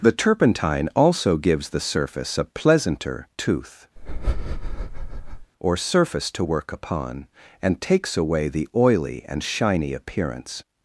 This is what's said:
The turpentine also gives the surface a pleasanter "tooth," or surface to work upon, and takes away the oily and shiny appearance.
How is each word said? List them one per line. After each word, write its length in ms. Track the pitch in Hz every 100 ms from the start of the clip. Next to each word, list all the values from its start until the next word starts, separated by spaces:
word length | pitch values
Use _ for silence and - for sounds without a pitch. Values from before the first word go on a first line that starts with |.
The 80 | 113
turpentine 760 | - 214 220 143 92 85 73 76
also 420 | - 156 175 - 82
gives 320 | 87 78 69
the 100 | 76
surface 600 | - 80 71 69 64 -
a 60 |
pleasanter 800 | - - 151 160 92 73 - 64 - -
"tooth," 480 | - 76 - - - - - - - - - - - - - - - - - - - _
or 160 | 90 90
surface 520 | - 180 165 78 -
to 120 | -
work 320 | 82 80 -
upon, 540 | - - 82 64 65 71 _ - _
and 220 | 95 92
takes 340 | - 190 - -
away 320 | 80 80 76
the 180 | 78 76
oily 520 | 113 127 104 69 62 -
and 160 | 73
shiny 480 | - - 110 92 71
appearance. 720 | 67 - - 78 62 - - - _